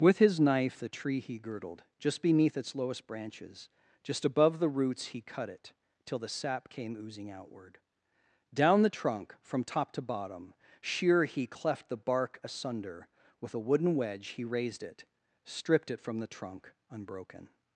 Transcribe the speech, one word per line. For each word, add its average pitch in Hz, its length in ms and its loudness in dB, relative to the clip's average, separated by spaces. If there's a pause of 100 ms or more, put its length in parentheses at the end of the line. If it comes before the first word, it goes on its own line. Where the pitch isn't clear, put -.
With 180 160 8
his 202 220 6
knife 131 400 4
the 117 100 -8
tree 135 300 -4
he 120 180 -8
girdled; 104 460 -10 (160)
Just - 240 -2
beneath 156 340 6
its 131 160 -8
lowest 131 320 -4
branches, 107 640 -12 (320)
Just - 240 -6
above 151 320 4
the 165 120 2
roots, 135 400 -2
he 123 120 -10
cut - 260 -8
it, - 260 -16 (340)
Till 135 100 -6
the 110 100 -6
sap 131 420 -6
came 117 260 -8
oozing 107 340 -12
outward; 92 480 -16 (760)
Down 170 300 6
the 214 80 6
trunk, 110 540 -4
from 127 200 -2
top - 280 -2
to - 100 -6
bottom, 98 540 -8 (260)
Sheer 175 440 4
he 131 200 -4
cleft - 420 -4
the 123 100 -4
bark 127 440 -2
asunder, 104 680 -8 (320)
With 117 120 -10
a 120 60 -4
wooden 147 360 4
wedge 104 340 -4
he - 140 -8
raised 120 380 -4
it, - 240 -14 (400)
Stripped - 460 0
it 117 80 -4
from 113 180 -6
the 110 80 -4
trunk - 480 -14 (160)
unbroken. 95 600 -12 (260)